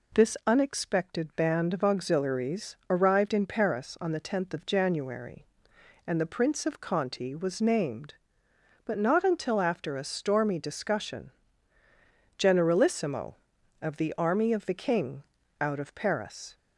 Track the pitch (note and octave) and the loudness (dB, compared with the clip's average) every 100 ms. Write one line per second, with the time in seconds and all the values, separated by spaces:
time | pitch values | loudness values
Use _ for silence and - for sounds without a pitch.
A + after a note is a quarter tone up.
0 | _ - A3 - - B3 C#4 - - F#3+ | _ 4 4 4 2 2 2 -4 -2 -2
1 | F3+ - D#3+ - D#3+ E3 E3+ F#3 G3+ G3 | -2 -6 -6 0 2 2 0 2 0 0
2 | D#3+ D#3+ C#3 C3 B2+ F#3+ - - _ F3+ | 0 0 2 -2 -2 -6 -10 -18 _ 4
3 | F#3+ G3 G#3 G#3+ F#3+ - G3+ B2 - - | 6 4 2 0 0 2 2 0 -6 -8
4 | E3+ D#3 - F#3+ F#3 D#3 - G3 F#3 E3 | -4 -4 -4 -4 -4 -8 -2 0 2 0
5 | C3 B2 A#2+ - _ _ _ _ - _ | -4 -8 -12 -16 _ _ _ _ -20 _
6 | - E3 D#3+ - B3 D4 D#4 - - E3+ | -4 -2 -2 0 0 0 -6 -8 -4 -2
7 | C3 - B2+ D3 F#3+ F3+ A3 A3+ D#3 A2 | -2 -6 -8 -6 -6 0 2 2 0 -4
8 | D3 - _ _ _ _ _ _ - G#3 | -14 -20 _ _ _ _ _ _ -6 -2
9 | G#3+ D#4+ F#4 F4 - G#3+ E3+ F3 - C3+ | 2 4 2 0 0 0 0 -2 -6 -6
10 | C#3+ - - G#3 G#3+ E3+ D3 - - G#3 | -8 -6 2 2 2 -2 -6 -8 -4 -4
11 | - B2 C3+ _ _ _ _ _ _ _ | -4 -12 -14 _ _ _ _ _ _ _
12 | _ _ _ - G3 F#3 E3 E3+ E4 - | _ _ _ 2 4 6 4 4 4 2
13 | D3 B2+ C2 - _ _ _ _ D#3 D3 | -6 -6 -8 -14 _ _ _ _ -8 -4
14 | D#3+ - E3+ G3 A3+ A3 - F3+ - A3+ | -4 0 0 2 0 0 -2 -4 0 0
15 | C3 C#3 - _ _ _ D3 C#3+ C#3+ - | -2 -8 -18 _ _ _ -4 -4 -8 -4
16 | G#3 D3 F#2+ - - - _ | -2 -2 -6 -14 -18 -20 _